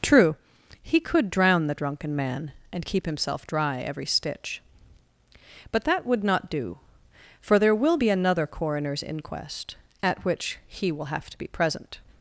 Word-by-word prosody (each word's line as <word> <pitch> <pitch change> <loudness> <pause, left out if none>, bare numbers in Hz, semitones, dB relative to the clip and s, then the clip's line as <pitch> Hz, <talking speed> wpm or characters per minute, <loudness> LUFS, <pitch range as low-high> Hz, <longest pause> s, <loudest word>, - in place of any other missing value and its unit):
True, 220 - +8 0.5
he 330 - +3
could 320 - +2
drown 185 -4 +5
the 145 - -1
drunken 145 +1 -4
man, 135 +1 -4 0.2
and 175 -2 -6
keep 190 -2 -1
himself 150 -3 -3
dry 150 -5 -1
every - - -6
stitch. - - -1 1.1
But 225 -1 +1
that 355 +3 +1
would 245 -4 +1
not 190 -3 +1
do. - - -5 0.6
For 210 -1 +5
there 215 +1 +6
will 305 +9 +4
be 245 -9 +3
another 185 -5 +2
coroner's 145 -2 -3
inquest, 155 -1 -8 0.3
at - - +1
which - - -2
he 190 -3 -3
will 150 -1 -6
have 150 - -6
to - - -15
be - - -9
present. - - -2
175 Hz, 160 wpm, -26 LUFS, 150-215 Hz, 1.1 s, True